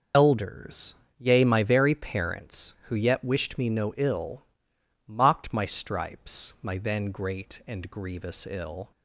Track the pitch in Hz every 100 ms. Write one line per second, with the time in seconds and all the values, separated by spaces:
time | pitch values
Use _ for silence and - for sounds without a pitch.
0 | _ 143 147 120 95 58 - - - -
1 | _ _ 123 123 127 113 104 127 143 147
2 | - 104 87 92 - - - - - 110
3 | 117 131 127 139 - - 120 110 107 -
4 | 139 95 82 139 _ _ _ _ _ _
5 | - 107 135 160 - 110 98 - - 95
6 | 82 - - - - _ 101 95 104 104
7 | 101 95 95 95 92 - - 107 90 107
8 | 92 87 90 - - 92 80 85 107 _